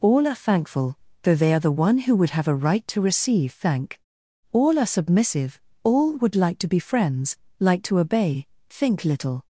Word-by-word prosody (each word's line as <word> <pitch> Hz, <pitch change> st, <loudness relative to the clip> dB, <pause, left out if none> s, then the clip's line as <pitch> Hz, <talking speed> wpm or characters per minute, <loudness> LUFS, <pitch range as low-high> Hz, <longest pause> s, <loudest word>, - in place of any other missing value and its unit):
All 260 Hz, +8 st, +5 dB
are 295 Hz, -, -1 dB
thankful, 155 Hz, -, -2 dB, 0.2 s
though 175 Hz, -2 st, +4 dB
they 160 Hz, 0 st, +3 dB
are 160 Hz, -, +3 dB
the 155 Hz, -1 st, +1 dB
one 165 Hz, -, +3 dB
who 255 Hz, -1 st, +2 dB
would 175 Hz, -7 st, +2 dB
have 160 Hz, +1 st, -2 dB
a 150 Hz, -, +2 dB
right 155 Hz, +11 st, 0 dB
to 210 Hz, -, -3 dB
receive 195 Hz, -, +1 dB
thank. 140 Hz, -7 st, -4 dB, 0.5 s
All 295 Hz, +7 st, +3 dB
are 245 Hz, -, +1 dB
submissive, 175 Hz, -, 0 dB, 0.2 s
all 290 Hz, +7 st, +2 dB
would 230 Hz, -6 st, 0 dB
like 180 Hz, -2 st, +1 dB
to 190 Hz, -, -2 dB
be 180 Hz, +1 st, +1 dB
friends, 155 Hz, -, -2 dB, 0.2 s
like 185 Hz, -1 st, +2 dB
to 190 Hz, -3 st, 0 dB
obey, 160 Hz, -6 st, 0 dB, 0.2 s
think 230 Hz, -12 st, -2 dB
little. 135 Hz, -4 st, -3 dB
180 Hz, 190 wpm, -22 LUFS, 150-225 Hz, 0.5 s, All